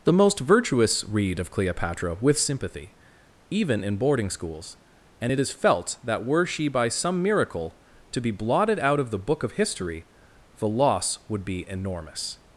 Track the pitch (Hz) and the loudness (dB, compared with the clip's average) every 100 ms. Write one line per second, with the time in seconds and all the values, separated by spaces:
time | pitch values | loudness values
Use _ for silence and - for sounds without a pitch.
0 | - 180 202 - 131 220 240 123 110 - | 4 6 6 4 4 4 6 2 4 2
1 | - 104 98 90 90 - 92 87 87 85 | 0 0 2 0 -4 -2 -2 -2 -4 -4
2 | 87 87 131 143 - 135 90 73 73 _ | -4 2 2 2 0 -2 -6 -10 -16 _
3 | - _ _ _ _ 202 185 104 98 101 | -20 _ _ _ _ -2 0 0 0 0
4 | 131 139 98 - 85 78 - - _ _ | 0 0 -2 -6 -8 -10 -14 -20 _ _
5 | _ - 120 135 135 - 202 90 - - | _ -6 -2 0 -2 2 2 2 -2 -8
6 | - 101 113 160 175 - 147 131 117 - | -4 -4 0 0 0 -2 -2 0 0 0
7 | 175 180 190 202 120 87 82 - - - | -2 0 2 2 0 -2 -6 -10 -20 -20
8 | - 127 117 101 107 151 214 202 139 143 | -8 -4 -4 -2 0 2 2 2 2 0
9 | 127 104 98 160 120 - 214 - 87 82 | 0 -4 -2 -2 -2 -2 -2 -2 -6 -8
10 | - - - - - - 107 113 139 95 | -12 -20 -20 -20 -20 -4 -2 2 2 2
11 | - - - 104 92 90 85 95 98 90 | -2 -6 -6 -6 -4 -6 -6 -6 -6 -6
12 | 78 - - - - | -10 -10 -10 -12 -20